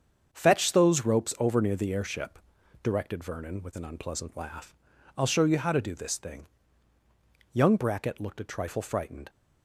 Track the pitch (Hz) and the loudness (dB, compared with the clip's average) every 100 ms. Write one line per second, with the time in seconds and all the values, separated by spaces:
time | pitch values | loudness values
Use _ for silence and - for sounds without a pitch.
0 | _ _ _ - 165 190 - 185 175 160 | _ _ _ 2 4 4 4 6 6 4
1 | 113 113 113 - 120 117 107 98 101 95 | 4 2 2 -2 2 2 2 0 -2 -2
2 | 98 - 69 - _ _ _ - 120 101 | -4 -6 -8 -12 _ _ _ -4 0 0
3 | - 92 85 82 80 98 90 92 82 80 | -2 -8 -8 -8 -8 -8 -8 -10 -10 -10
4 | - 80 85 - 80 80 - _ _ _ | -8 -8 -8 -10 -10 -12 -18 _ _ _
5 | - - 135 - 156 156 165 156 104 82 | -14 -4 0 4 4 2 2 0 -2 -8
6 | 78 - 85 71 76 _ _ _ _ _ | -8 -8 -10 -14 -18 _ _ _ _ _
7 | _ _ _ _ _ 120 151 214 120 101 | _ _ _ _ _ 4 4 4 0 -2
8 | - - 104 - 98 - 87 117 - 101 | -6 -6 -10 -8 -10 -6 -4 -6 -4 -4
9 | 82 71 73 _ _ _ | -4 -12 -16 _ _ _